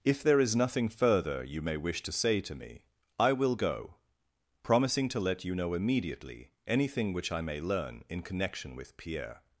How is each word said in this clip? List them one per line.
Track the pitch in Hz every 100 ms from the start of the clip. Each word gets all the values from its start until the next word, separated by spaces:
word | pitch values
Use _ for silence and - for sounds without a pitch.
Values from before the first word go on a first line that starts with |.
If | 135 139
there | 156 143
is | 123
nothing | 113 123 127 113
further | - 123 98 73 67
you | 65 78
may | 80 78
wish | 82 82
to | -
say | - 117 104
to | - 67
me, | 58 120 _ _ _ -
I | 120
will | 135 135
go, | 117 95 58 57 - _ _ _ _ _ _
promising | - 120 131 139 131
to | 120
let | 92 92
you | 90 90
know | 87
immediately | 87 107 131 87 67 65 60 62 _ -
anything | 123 139 127 107
which | 90 -
I | 82
may | 82 73
learn | 85 98 67 58 -
in | 87
connection | - 92 95 - 69
with | 64 67 -
Pierre. | 85 78 57 58 _ _